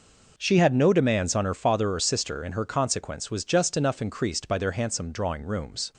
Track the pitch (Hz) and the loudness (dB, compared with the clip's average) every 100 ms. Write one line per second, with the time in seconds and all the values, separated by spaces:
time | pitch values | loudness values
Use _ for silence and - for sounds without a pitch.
0 | _ _ _ _ - 190 165 127 156 180 | _ _ _ _ 2 6 6 6 6 6
1 | 127 107 90 110 98 90 120 110 104 90 | 4 2 2 0 -2 0 0 2 0 0
2 | - - - 71 85 92 107 143 131 - | -2 -2 -4 -6 -6 -6 -4 -2 -2 -4
3 | - 80 - 104 - 175 175 165 143 - | -6 -12 -8 -8 0 0 2 0 0 -2
4 | 107 - 113 78 - 98 95 92 117 - | -6 -2 -4 -4 -4 -2 -2 -2 -4 -4
5 | 85 80 95 78 78 101 67 50 - | -6 -4 -4 -4 -4 -6 -6 -8 -10